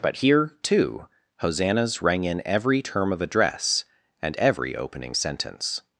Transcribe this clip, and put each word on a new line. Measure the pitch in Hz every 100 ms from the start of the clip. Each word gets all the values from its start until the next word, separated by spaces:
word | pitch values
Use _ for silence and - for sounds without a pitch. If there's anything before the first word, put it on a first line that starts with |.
But | 78 -
here, | 131 147 151 _
too, | - 202 76 55 - _ _ _
hosannas | 87 80 95 110 117 -
rang | 85 90
in | 87 87
every | - 104 123 135
term | - 101 98
of | 90
address | 87 110 101 - - - - _ _ _
and | 78 -
every | 135 90 64
opening | 64 67 67 64
sentence. | - 78 71 52 50 - - _